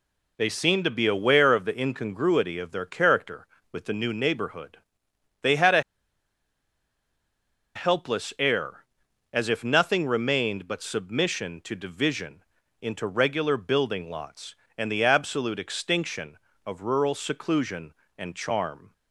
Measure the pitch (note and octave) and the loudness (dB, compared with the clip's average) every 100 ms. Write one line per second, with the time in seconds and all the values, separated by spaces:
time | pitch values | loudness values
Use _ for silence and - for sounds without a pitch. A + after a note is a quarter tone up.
0 | _ _ _ - A2 - D#3+ F#3+ E3 A2+ | _ _ _ -2 -2 2 2 4 0 2
1 | A2 G2+ A2+ C#3+ C#3+ A#2 F#2+ A2 C3+ A#2+ | 2 4 6 8 8 6 2 -2 -4 -2
2 | A2 F#2+ E3 D#3+ F2 E2+ F2 F#2+ F#2 - | -6 -2 2 2 0 -4 -6 -8 -8 0
3 | F3 B2 - D#2 - _ _ F2 - G#2+ | 4 4 0 -16 -18 _ _ -10 -6 -4
4 | A#2 A2 C#3 C#3 F2+ F2 D2 - _ _ | -4 0 -2 -2 -6 -8 -16 -20 _ _
5 | _ _ _ _ C3 C#3+ F3+ F3+ - _ | _ _ _ _ 0 4 4 4 0 _
6 | _ _ _ _ _ _ _ _ _ _ | _ _ _ _ _ _ _ _ _ _
7 | _ _ _ _ _ _ _ - F3+ F3 | _ _ _ _ _ _ _ -4 0 0
8 | - G#2+ - - C#3 G#2+ C#2 - _ _ | 0 -4 -4 0 2 2 -2 -12 _ _
9 | _ _ _ B2 A2 - A#2+ D3+ F3 F#3+ | _ _ _ -2 0 0 4 4 4 0
10 | C#3+ A#2 A#2+ C#3 A#2 G2 F2+ G#2 - A2 | 2 0 2 0 0 -4 -6 -8 -4 -6
11 | F#2 A#2 F3+ - F2+ E2+ - G2+ F#2+ E2+ | -4 -2 -2 -2 -6 -10 -10 -10 -10 -2
12 | D3+ C3+ E2 C#2+ _ _ _ _ A#2 A2 | -2 -2 -10 -14 _ _ _ _ -8 -6
13 | G#2+ G2 C#3 D#3 D3+ C3+ F2+ C3+ C3 G2+ | -4 2 0 2 0 -2 2 0 2 -4
14 | E2+ E2 C#2+ - - - _ - A2 G#2+ | -6 -10 -10 -14 -18 -18 _ -6 -4 2
15 | A#2 C#3+ C#3+ D3 A#2+ G#2 F#2 - - F3 | 4 4 2 -4 -2 -4 -6 -8 -2 -2
16 | E3 - D2+ D2+ _ _ - F2 G#2 C3+ | -2 -8 -10 -16 _ _ -12 -8 -2 0
17 | C#3+ C#3 - C#3+ - D#3 A#2+ F2+ D#2 _ | 0 -2 -6 -6 0 0 0 -6 -12 _
18 | _ - F#2 F2 - A2 E2+ D2 G2 _ | _ -12 -10 -8 -2 -2 -2 -6 -20 _
19 | _ | _